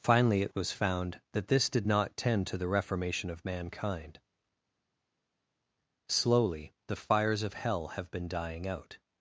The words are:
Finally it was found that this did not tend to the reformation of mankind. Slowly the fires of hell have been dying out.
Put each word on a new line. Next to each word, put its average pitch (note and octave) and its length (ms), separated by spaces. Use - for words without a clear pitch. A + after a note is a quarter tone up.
Finally A#2 400
it G2 140
was F#2 160
found F2+ 500
that G#2 160
this C3+ 220
did G#2 180
not G#2 300
tend G#2+ 320
to - 80
the F2+ 120
reformation F2+ 640
of E2 140
mankind. F2 760
Slowly G#2+ 640
the G#2 100
fires G#2+ 460
of G#2 120
hell F2+ 340
have - 220
been F2 180
dying E2+ 380
out. - 320